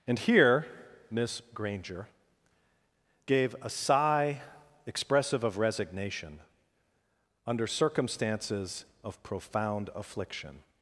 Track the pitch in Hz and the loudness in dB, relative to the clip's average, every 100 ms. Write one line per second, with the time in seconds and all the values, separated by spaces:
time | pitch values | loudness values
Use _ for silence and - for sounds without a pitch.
0 | - 120 - 226 127 127 156 - - - | -2 0 6 8 8 6 2 -16 -20 -20
1 | - 113 120 - - - 107 101 90 90 | -4 -2 -2 -6 -12 -6 -6 -6 -8 -10
2 | 107 _ _ _ _ _ _ _ _ _ | -12 _ _ _ _ _ _ _ _ _
3 | _ _ - 135 131 117 113 - - 139 | _ _ 2 4 4 -2 -10 -6 2 4
4 | 151 151 147 143 - - - _ - - | 6 4 2 -2 -12 -20 -20 _ -10 -8
5 | - 143 135 135 113 95 110 107 90 95 | 2 2 2 0 0 0 0 0 -6 -6
6 | 101 - 80 76 - _ _ _ _ _ | -6 -8 -12 -18 -20 _ _ _ _ _
7 | _ _ _ _ - 120 110 - 156 156 | _ _ _ _ -6 -4 -2 0 0 2
8 | 127 - 110 107 - 104 92 - - _ | -4 -2 -2 -2 -4 -6 -6 -10 -16 _
9 | 107 - - 98 - 107 107 104 95 - | -14 -14 -10 -10 -4 -4 -2 -4 -6 -10
10 | - - 110 - 76 69 _ _ | -10 -8 -8 -10 -14 -20 _ _